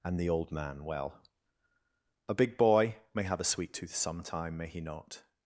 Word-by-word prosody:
And 85 Hz, 0 st, -2 dB
the 85 Hz, 0 st, 0 dB
old 80 Hz, -1 st, 0 dB
man 75 Hz, -2 st, -6 dB
well, 70 Hz, -3 st, -6 dB, 1.1 s
a -, -, 0 dB
big 125 Hz, -1 st, +3 dB
boy 110 Hz, -1 st, +7 dB, 0.2 s
may 105 Hz, -, 0 dB
have 95 Hz, -1 st, -2 dB
a -, -, -3 dB
sweet -, -, +2 dB
tooth -, -, -8 dB
sometime, 80 Hz, 0 st, -3 dB
may 85 Hz, 0 st, -6 dB
he 85 Hz, +1 st, -10 dB
not? 80 Hz, -1 st, -11 dB
85 Hz, 185 wpm, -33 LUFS, 80-95 Hz, 1.1 s, boy